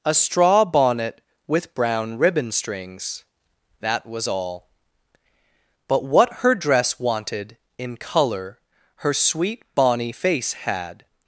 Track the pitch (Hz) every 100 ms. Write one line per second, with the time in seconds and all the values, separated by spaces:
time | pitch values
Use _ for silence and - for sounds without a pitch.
0 | 151 156 - 175 175 202 208 156 131 120
1 | 113 - _ _ - 160 - - 117 113
2 | 110 113 170 165 120 - - 98 92 92
3 | - - _ _ _ _ _ _ 110 117
4 | 117 113 117 95 90 90 _ _ _ _
5 | _ _ _ _ _ _ _ _ - 131
6 | 135 156 240 - 247 233 147 131 123 -
7 | 123 110 107 107 104 117 _ - 123 117
8 | - 170 135 98 95 110 _ _ _ _
9 | 143 139 - 156 185 226 _ - 131 120
10 | 120 - 185 147 113 - - 95 87 87
11 | _ _